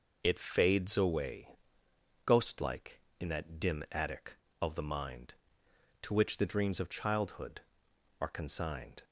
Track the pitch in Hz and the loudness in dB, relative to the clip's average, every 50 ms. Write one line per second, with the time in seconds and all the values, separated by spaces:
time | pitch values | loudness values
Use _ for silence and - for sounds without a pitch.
0 | _ _ _ _ - 87 90 - - - - - 90 92 98 98 92 90 - 104 | _ _ _ _ 0 0 0 0 -6 -2 4 6 6 6 6 4 2 0 2 2
1 | 98 90 80 76 71 65 57 - - - - _ _ _ _ _ _ _ _ _ | 2 2 2 0 -2 -2 -6 -10 -14 -18 -20 _ _ _ _ _ _ _ _ _
2 | _ _ _ _ _ - 120 120 - - - - - 64 64 - _ - - - | _ _ _ _ _ 6 6 6 6 0 -4 -2 -2 -2 -2 -4 _ -18 -20 -20
3 | _ _ _ _ 95 85 80 76 80 80 82 82 98 90 80 76 - - - 80 | _ _ _ _ -4 -2 -2 -4 -4 -8 -6 0 0 0 0 0 -4 -4 -2 -2
4 | 80 73 - - _ - - _ _ _ _ _ - 80 78 80 76 76 73 73 | -2 -2 -4 -8 _ -16 -18 _ _ _ _ _ -2 -2 -2 -2 -2 -2 -2 -2
5 | 69 65 64 60 64 - - _ _ _ _ _ _ _ _ _ _ _ _ _ | -4 -6 -8 -12 -14 -18 -18 _ _ _ _ _ _ _ _ _ _ _ _ _
6 | - - 104 104 104 - - - 101 90 - 104 101 98 92 - 92 - - - | -6 0 4 4 4 4 4 0 0 0 2 2 2 2 0 0 -2 -4 -4 -4
7 | - 107 107 107 104 95 - - 69 - - - - _ _ _ _ _ _ _ | -2 0 2 2 0 -2 -4 -10 -10 -10 -10 -16 -20 _ _ _ _ _ _ _
8 | _ _ _ _ 80 78 - - 80 73 - - 87 80 73 64 60 - - - | _ _ _ _ -4 -4 -4 -6 -6 -4 -4 -2 -2 -4 -4 -6 -10 -14 -16 -20
9 | - _ | -20 _